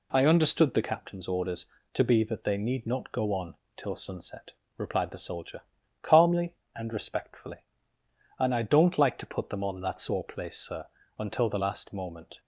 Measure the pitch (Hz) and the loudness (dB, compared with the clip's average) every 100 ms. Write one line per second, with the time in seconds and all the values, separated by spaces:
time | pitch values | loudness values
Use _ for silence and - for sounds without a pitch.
0 | _ 131 139 170 156 - 147 - - 104 | _ 4 6 6 4 4 2 2 -2 -6
1 | - 95 90 90 90 87 - _ _ - | -8 -10 -4 -2 -2 -4 -8 _ _ -2
2 | 123 113 107 107 - 101 107 131 113 123 | 4 4 2 -2 -2 -2 -2 -2 -2 -4
3 | 101 - 107 98 90 - _ - 104 92 | -4 -4 0 -2 -4 -12 _ -10 -6 -4
4 | - 92 - - - _ _ - 104 98 | -6 -6 -10 -12 -16 _ _ -10 -2 -2
5 | 90 - - 87 82 87 _ _ _ _ | -2 -4 -4 -6 -8 -14 _ _ _ _
6 | - 160 170 175 175 _ _ - 113 110 | 6 6 8 2 -4 _ _ -8 -6 -4
7 | - - - - - - _ _ _ _ | -4 -6 -8 -16 -14 -14 _ _ _ _
8 | _ _ _ _ 131 123 113 147 175 160 | _ _ _ _ 0 0 4 6 6 4
9 | 139 - - - - 98 98 95 92 - | 2 2 -6 -6 -4 -4 -4 -2 -6 -2
10 | - 98 - - 87 - - 82 - _ | -2 -2 -4 -8 -4 -2 -2 -6 -10 _
11 | _ - 107 - 117 101 98 - - 98 | _ -8 -6 0 0 0 -2 -4 -8 -8
12 | 90 82 - - | -8 -10 -16 -20